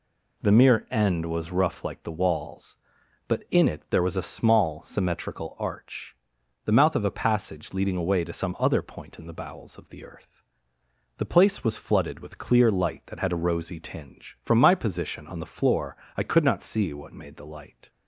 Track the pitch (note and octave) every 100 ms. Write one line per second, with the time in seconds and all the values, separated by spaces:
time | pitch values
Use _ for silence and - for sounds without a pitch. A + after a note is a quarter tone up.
0 | _ _ _ _ G#2+ G#2+ C3 A2+ - A#2+
1 | G#2 F2 E2 E2 D#2+ F2+ F2+ - D#2 C#2+
2 | - D#2+ F#2 D#2+ C#2+ - - - _ _
3 | _ _ _ A2+ - F3 C#3+ D#2 _ F#2+
4 | F2+ F2+ - - A2+ A2+ E2+ D2+ - -
5 | F2+ E2+ - - E2 - G#2 - - -
6 | - _ _ _ _ _ - A2+ D3+ A#2+
7 | G2+ - A#2 G#2+ - D#2 - F#2+ G2 F2+
8 | E2+ F#2+ E2 - F2+ F2+ C3+ A2 - -
9 | D2 - E2 F2 D#2+ D#2 - - - E2
10 | - - _ _ _ _ _ _ _ _
11 | _ _ A2 F3 G3 - A2+ - - G2+
12 | D#2+ C#2+ F2 - - A#2+ A#2+ F#2+ F2 D#2
13 | - - F#2 E2+ E2+ E2+ E2 E2 - E2
14 | C#2 - - - - A#2 D3+ F#3 A2+ F2
15 | D#2 - D2+ F2 D#2+ - C3 F2+ C#2+ -
16 | - - G2+ E3 D3 G2 - A2 F#2 C#2+
17 | C#2+ F2+ D2+ D#2 D2+ D#2 D2 _ - _